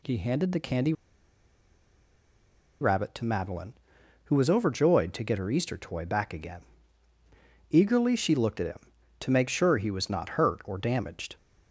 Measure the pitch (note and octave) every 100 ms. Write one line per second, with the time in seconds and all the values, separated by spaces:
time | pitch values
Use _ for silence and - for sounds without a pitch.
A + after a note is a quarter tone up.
0 | - A#2 G2+ C3+ F#3 F3 - B2+ C#3 D#3
1 | _ _ _ _ _ _ _ _ _ _
2 | _ _ _ _ _ _ _ _ B2+ F#2+
3 | - - A#2 G#2+ F#2+ F2 E2+ - _ _
4 | - _ _ C#3+ C3 G#3+ G#3 A#2+ D#3 D#3+
5 | E2+ - A2 G#2 F#2+ D3 - F2+ - E2+
6 | E2+ G#2 G#2 E2 D#2+ F2 - _ _ _
7 | _ _ _ - _ _ _ D#3 G3+ A#3+
8 | A#3+ A#3+ - C#3+ A2+ - E2+ - - _
9 | _ _ - C3 B2+ - F3+ B2+ G#2 F#2+
10 | - F#2 D#2+ - D#3 E2+ - F#2+ A#2 B2
11 | F2 - - - _ _ _